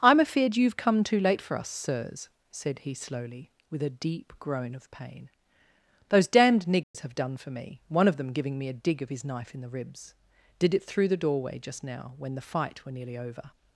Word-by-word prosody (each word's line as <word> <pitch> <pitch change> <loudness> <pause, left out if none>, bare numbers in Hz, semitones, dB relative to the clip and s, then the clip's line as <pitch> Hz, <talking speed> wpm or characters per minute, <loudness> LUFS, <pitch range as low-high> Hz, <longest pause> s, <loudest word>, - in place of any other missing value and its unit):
"I'm 250 +5 +11
afeard 265 -6 +3
you've 245 -2 +4
come 220 -3 +4
too 210 +1 +1
late 195 0 +3
for - - -4
us, - - -7
sirs," - - -5 0.2
said 145 -3 -6
he 135 -2 -8
slowly, 125 +1 -9 0.2
with 155 -3 -5
a 145 -3 -3
deep 160 +6 -6
groan 130 -4 -5
of 130 - -15
pain. - - -15 0.8
"Those 195 -4 +7
damned 245 -4 +8
niggers 180 -3 0
have 145 -6 -11
done 130 +2 -4
for 140 +2 -13
me, 120 0 -12
one 175 +4 +5
of 185 -7 +4
them 130 -3 -6
giving 140 -1 -3
me 135 0 -5
a 130 -2 -8
dig 150 +2 -1
of 135 - -10
his 135 -3 -7
knife 125 -4 -8
in 135 - -11
the 125 - -11
ribs 125 -1 -11 0.4
did 180 +1 +3
it 195 0 +2
through 200 0 +1
the 190 -1 +2
doorway 145 -6 -1
just 135 +1 -11
now, 125 -1 -10
when 135 -2 -8
the 135 - -7
fight 155 +2 -4
were 135 - -12
nearly 125 -1 -10
over. 120 +3 -11
140 Hz, 225 wpm, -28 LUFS, 130-190 Hz, 0.8 s, I'm